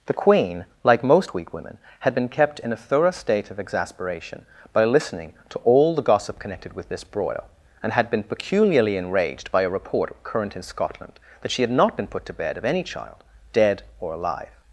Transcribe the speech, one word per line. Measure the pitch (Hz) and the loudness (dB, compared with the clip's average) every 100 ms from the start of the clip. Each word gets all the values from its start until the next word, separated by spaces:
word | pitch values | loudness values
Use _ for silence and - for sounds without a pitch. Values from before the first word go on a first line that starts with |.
| - | -4
The | - | 2
queen, | 202 202 98 87 - _ | 4 4 2 -6 -12 _
like | 120 120 | 4 4
most | 127 165 185 | 6 4 4
weak | 90 85 | -8 -8
women, | 82 - - _ _ | -12 -12 -18 _ _
had | 135 | -2
been | 123 123 | 0 -4
kept | - 147 - | 2 0 0
in | 117 | -6
a | 113 | -8
thorough | - 139 175 | 0 2 2
state | 175 - 104 101 | 0 0 0 -2
of | 98 | -10
exasperation | 95 101 87 - 90 85 - - _ - - | -4 -4 -4 -6 -8 -8 -10 -16 _ -20 -2
by | 110 | 2
listening | 113 139 - 87 80 - _ | 4 4 2 -10 -12 -18 _
to | - | -2
all | 117 131 160 | 4 6 6
the | 160 | 2
gossip | 120 104 - - | 2 2 2 -10
connected | 104 92 92 | -10 -10 -12
with | 92 - | -14 -10
this | 92 | -10
broil, | - 104 80 - - _ _ _ | -6 -4 -4 -6 -10 _ _ _
and | 110 | -2
had | 107 113 | 0 0
been | 110 | -2
peculiarly | - - - 196 214 147 107 | -4 -10 -2 2 4 4 2
enraged | 98 90 95 82 67 - | 0 0 0 0 -4 -2
by | 95 | 0
a | 95 | 0
report | 95 - 113 - - | -2 -4 -4 -4 -6
current | - 113 101 | -6 -4 -4
in | 95 | -8
Scotland, | 87 - 85 - - _ - - | -14 -6 -6 -6 -18 _ -20 -10
that | - | -6
she | - | -2
had | 117 | 0
not | 127 208 - | 4 2 0
been | 101 | -6
put | 92 - | -8 -10
to | 85 | -6
bed | 80 85 | -6 -4
of | |
any | 110 180 | -2 -4
child, | - - 53 - _ - - | -6 -12 -14 -18 _ -20 -4
dead | 117 107 98 - - | 2 2 2 -8 -10
or | 85 | -8
alive. | 80 87 73 - _ _ | -4 -4 -6 -10 _ _